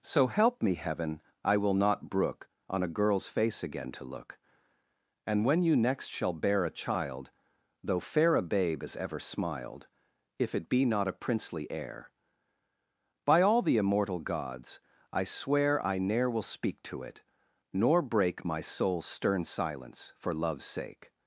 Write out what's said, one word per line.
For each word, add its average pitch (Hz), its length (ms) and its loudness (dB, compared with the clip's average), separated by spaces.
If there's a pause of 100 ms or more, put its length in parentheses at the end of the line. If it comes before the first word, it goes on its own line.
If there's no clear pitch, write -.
So 135 260 2
help 214 360 4
me 95 120 4
Heaven, 78 460 -4 (220)
I 104 140 4
will 101 180 2
not 98 340 2
brook 90 400 0 (200)
On 95 120 0
a 85 120 -4
girl's 104 340 0
face - 340 -2
again 71 300 -6
to - 120 -12
look! 65 340 -12 (880)
And 107 180 2
when 156 180 4
you 165 140 4
next 123 320 2
shall 95 240 -2
bear 95 320 2
a 82 60 0
child, 71 600 -6 (540)
Though 92 160 2
fair 160 340 2
a 120 80 2
babe 85 400 0
as - 140 -8
ever 78 240 -6
smiled, 67 680 -6 (500)
If 117 160 -2
it 95 160 -4
be 127 160 4
not 104 220 2
a 92 40 0
princely - 580 -4
heir. 60 400 -8 (1160)
By 165 160 6
all 214 200 4
the 147 160 4
immortal 101 420 2
gods, 67 600 -6 (320)
I 95 120 0
swear 143 600 0
I 95 120 0
ne'er 110 320 0
will 113 120 -2
speak - 420 -6
to 67 180 -8
it, 62 200 -14 (500)
nor 127 280 4
break 107 440 0
My 80 180 -2
soul's 92 440 -2
stern 98 380 0
silence 73 680 -8
for - 200 -4
Love's 78 320 -2
sake - 460 -10 (140)